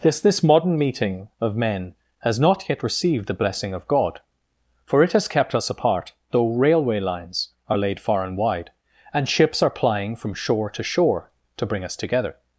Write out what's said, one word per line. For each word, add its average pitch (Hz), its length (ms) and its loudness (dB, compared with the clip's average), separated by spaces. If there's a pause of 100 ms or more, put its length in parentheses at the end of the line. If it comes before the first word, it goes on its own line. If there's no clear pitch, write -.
This 156 180 2
this 202 220 2
modern 160 380 4
meeting 104 480 -2 (120)
of 110 160 -2
men 101 380 -2 (280)
has 117 180 0
not 180 280 2
yet - 140 -2
received 123 460 -2
the - 80 -4
blessing 98 400 -4
of 87 120 -10
God. 120 320 0 (640)
For 143 200 4
it 180 80 2
has 208 160 2
kept - 260 0
us 117 160 -2
apart, - 440 -2 (180)
though 120 240 2
railway 135 440 2
lines 90 500 -6 (200)
are 107 80 2
laid 101 220 -2
far 101 260 0
and 92 100 -8
wide, 95 360 -2 (420)
and 139 160 0
ships - 320 2
are 151 80 2
plying 107 460 -2
from 104 180 -8
shore 107 380 -2
to - 100 -10
shore 120 480 0 (280)
to 117 80 -2
bring 98 180 -4
us - 140 -10
together. 110 380 -4 (240)